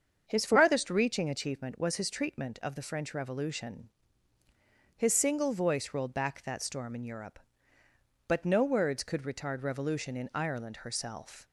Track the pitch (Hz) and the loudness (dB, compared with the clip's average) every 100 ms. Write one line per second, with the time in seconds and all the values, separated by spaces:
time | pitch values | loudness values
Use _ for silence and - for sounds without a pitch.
0 | _ _ _ 220 - 240 320 285 - 185 | _ _ _ 0 6 8 8 6 2 2
1 | 240 - 160 139 147 135 131 - 170 - | 2 2 0 0 -4 -4 -6 -2 -2 0
2 | 190 - 294 - 131 110 139 139 - 156 | -4 -2 -4 -4 -8 -4 -6 -6 -6 -6
3 | 151 151 131 131 151 147 120 92 117 _ | -4 -6 -4 -2 -4 -4 -8 -10 -16 _
4 | _ _ _ _ _ _ _ _ _ _ | _ _ _ _ _ _ _ _ _ _
5 | 226 - 285 294 285 202 175 143 - 143 | 2 4 2 2 0 2 2 2 0 -4
6 | 131 135 139 - - 123 - 135 120 120 | -2 -2 -2 -4 -8 -6 -4 -6 -6 -6
7 | 120 113 104 - _ _ _ _ _ _ | -8 -8 -10 -14 _ _ _ _ _ _
8 | _ _ - 170 180 196 277 254 160 135 | _ _ 0 0 4 4 4 4 2 0
9 | - 156 139 131 147 131 139 131 143 156 | -2 -4 -4 -6 -4 -4 -4 -2 0 -2
10 | - 127 127 - 160 127 113 110 120 - | -2 -6 -4 -2 -2 -4 -6 -10 -6 -6
11 | 117 104 - - - | -6 -10 -12 -20 -20